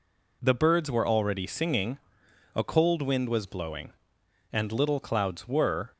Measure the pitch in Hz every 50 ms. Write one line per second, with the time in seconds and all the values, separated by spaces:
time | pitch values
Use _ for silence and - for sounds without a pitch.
0 | _ _ _ _ _ _ _ _ 123 127 127 117 151 160 165 175 160 - 123 117
1 | 101 87 110 110 104 104 98 95 90 - - - 160 170 143 104 95 110 135 -
2 | _ _ _ _ _ _ _ _ _ _ _ 110 110 - - 160 165 175 175 156
3 | 143 131 135 127 127 117 117 113 104 - - 92 85 80 78 76 76 - - _
4 | _ _ _ _ _ _ _ _ _ _ - 110 110 101 110 117 143 147 147 135
5 | - - 123 107 101 95 87 - - 123 127 151 147 101 82 85 98 - _